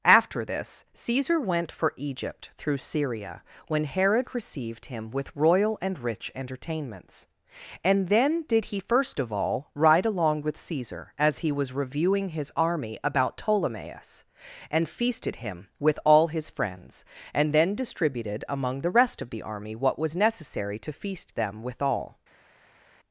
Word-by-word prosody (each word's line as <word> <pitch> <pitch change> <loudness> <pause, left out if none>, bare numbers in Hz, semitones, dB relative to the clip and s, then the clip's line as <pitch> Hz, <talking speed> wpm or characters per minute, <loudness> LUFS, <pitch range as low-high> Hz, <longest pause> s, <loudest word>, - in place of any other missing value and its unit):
After - - +7
this - - -2
Caesar 275 +7 +2
went 170 - -1
for 160 - 0
Egypt 135 -1 -6
through 145 -2 -2
Syria, 120 - -2 0.2
when 155 -1 +1
Herod 195 - +2
received 125 - -3
him 110 -3 -8
with 135 +2 -5
royal 185 +8 +4
and 190 -2 -3
rich 120 -3 -4
entertainments; 130 - -6 0.6
and 195 0 +3
then 280 +11 +4
did 225 -2 +3
he 200 - -4
first 240 - +1
of 120 -5 -2
all 120 +7 -2
ride 160 +6 +6
along 160 -8 +1
with 150 0 -3
Caesar, 135 -8 -3
as 150 -2 +5
he 160 - 0
was 140 -3 -1
reviewing 160 +9 0
his 155 -4 -5
army 165 -9 0
about 130 -2 +1
Ptolemais, 195 - -2 0.5
and 160 +2 +2
feasted 240 - -1
him 95 -4 -8
with 150 0 +3
all 155 +2 +8
his 160 -1 0
friends, 100 - -4 0.3
and 150 +1 +2
then 165 +6 +5
distributed 135 - -2
among 135 -1 -3
the 175 - +1
rest 245 +3 +5
of 120 - -14
the 110 - -6
army 105 0 -8
what 130 +4 +1
was 160 +1 0
necessary 160 - +1
to 150 +7 -6
feast 195 +4 -5
them 110 0 -3
withal. 125 +1 -3
150 Hz, 155 wpm, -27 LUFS, 125-190 Hz, 0.6 s, all